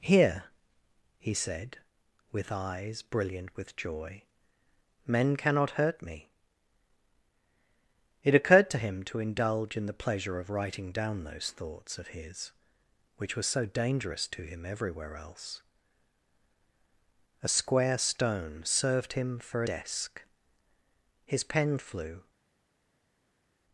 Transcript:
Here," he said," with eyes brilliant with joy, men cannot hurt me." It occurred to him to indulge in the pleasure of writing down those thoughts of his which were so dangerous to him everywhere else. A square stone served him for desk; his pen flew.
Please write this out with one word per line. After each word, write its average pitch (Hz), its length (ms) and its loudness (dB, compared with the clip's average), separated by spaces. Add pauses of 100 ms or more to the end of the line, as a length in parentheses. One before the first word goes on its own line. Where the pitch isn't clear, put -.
Here," 151 420 6 (720)
he 107 160 -2
said," 92 420 -6 (540)
with 101 200 -6
eyes 95 520 -6
brilliant 92 520 -4
with - 200 -10
joy, 80 480 -8 (800)
men 127 320 2
cannot 143 400 2
hurt 156 240 0
me." 80 300 -14 (1900)
It 139 100 6
occurred 185 380 10
to 135 80 0
him 95 260 -2
to - 160 -4
indulge 110 560 0
in 107 80 -2
the 104 100 -4
pleasure 95 460 -2
of 90 80 -8
writing 101 420 -4
down 107 340 -2
those 76 260 -8
thoughts - 480 -10
of - 180 -14
his 80 360 -12 (680)
which - 180 -4
were 113 60 -2
so 120 240 0
dangerous 117 600 -2
to - 160 -10
him 85 200 -10
everywhere 85 520 -6
else. - 460 -14 (1800)
A - 60 -2
square 131 500 2
stone 85 680 -2
served 127 480 0
him 127 260 -2
for 117 260 -4
desk; - 580 -6 (1040)
his - 220 -2
pen 147 340 2
flew. 82 460 -8 (1500)